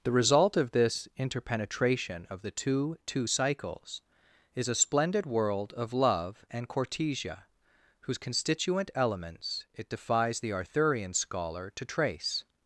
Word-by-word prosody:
The 125 - 0
result 145 - +7
of 145 -8 +3
this 115 -1 +3
interpenetration 125 -6 -1
of 95 -1 -11
the 105 - -6
two 140 - -1
two 130 -4 -2
cycles 135 +5 -1 0.5
is 125 -1 -2
a 120 - 0
splendid 160 - +4
world 105 -5 -1
of 120 0 -6
love 110 -7 +2
and 120 +1 -7
cortesia, 135 +1 -3 0.6
whose - - -4
constituent 160 +9 0
elements 100 -10 -2
it - - -12
defies 115 0 0
the 115 -3 -4
Arthurian 100 - 0
scholar 90 +1 -2
to - - -9
trace. - - -1
120 Hz, 135 wpm, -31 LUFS, 105-135 Hz, 0.6 s, result